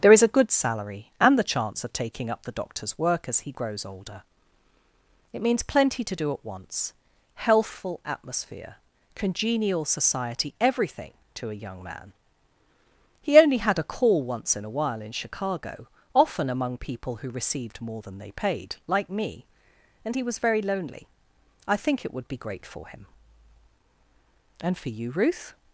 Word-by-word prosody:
There 200 - +11
is 220 +1 +12
a 225 - +5
good 265 -5 +5
salary 105 -3 +1
and 255 +3 +8
the 225 - +4
chance 110 - -2
of 120 - -9
taking 120 0 -5
up 120 - -6
the - - -9
doctor's 105 0 -6
work 170 -2 0
as 120 - +3
he 145 - -10
grows 110 -6 -6
older. 95 +1 -14 1.1
It - - -9
means 235 0 +3
plenty 275 -3 +2
to 195 -4 -5
do 150 -4 -2
at - - -11
once, 95 -1 -5 0.4
healthful 220 -5 +1
atmosphere, - - -7 0.4
congenial 200 -3 -1
society 130 -2 +2
everything 250 +4 0 0.2
to 115 -3 -7
a 105 -1 -10
young 95 -3 -12
man. 85 -3 -13 1.1
He 300 0 +6
only 305 -4 +10
had 210 -4 +1
a 160 - 0
call 195 - +2
once 120 -2 0
in 105 0 -9
a - - -10
while 140 -5 -2
in 105 +1 -12
Chicago, 190 - -6 0.3
often 225 - +4
among 125 -1 -3
people 125 -2 -8
who 130 +4 -9
received 120 -1 -2
more 110 -1 -9
than 95 -2 -14
they 100 0 -14
paid, 195 - -4
like 195 +3 0
me, 210 +3 -6 0.6
and 225 +2 -5
he 260 0 -2
was 240 -3 -4
very 225 -2 +2
lonely. 195 - -5 0.6
I 205 - +3
think 270 +5 -1
it - - -7
would 130 0 -9
be 135 - -7
great 105 -5 -10
for - - -14
him." - - -18 1.5
"And 175 +2 -1
for 140 - -8
you, 115 +1 -7
Ruth?" 220 - -1
145 Hz, 170 wpm, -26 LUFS, -, 1.5 s, is